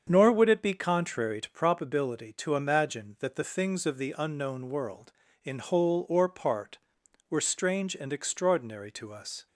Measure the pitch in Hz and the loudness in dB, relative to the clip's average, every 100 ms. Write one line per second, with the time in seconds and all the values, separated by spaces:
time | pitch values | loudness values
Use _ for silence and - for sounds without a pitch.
0 | - 180 220 220 220 220 202 190 - 175 | 6 8 8 8 6 4 0 -2 0 0
1 | 170 - 110 107 - - 165 170 139 147 | 0 -2 -2 -4 -8 0 0 0 -2 -2
2 | 135 117 110 - - 143 143 151 151 117 | -2 -6 -12 -10 -2 -2 2 2 2 -4
3 | 104 104 135 - 143 - 190 185 156 131 | -12 -8 -6 -6 -6 -4 -2 0 -2 -2
4 | 135 160 156 147 139 131 127 143 120 - | -6 -4 -6 -4 -6 -6 -6 -4 -6 -8
5 | - _ _ _ - 131 - 175 175 175 | -18 _ _ _ -10 -10 0 2 4 0
6 | - 170 180 - 147 107 104 - _ _ | 2 2 2 0 0 0 -4 -18 _ _
7 | _ _ _ 160 - - 185 190 190 - | _ _ _ -2 0 0 0 0 -4 -6
8 | 135 143 - - 180 170 120 107 101 - | -6 -6 -6 0 2 2 -2 -12 -12 -12
9 | 110 104 - - - | -14 -14 -14 -14 -16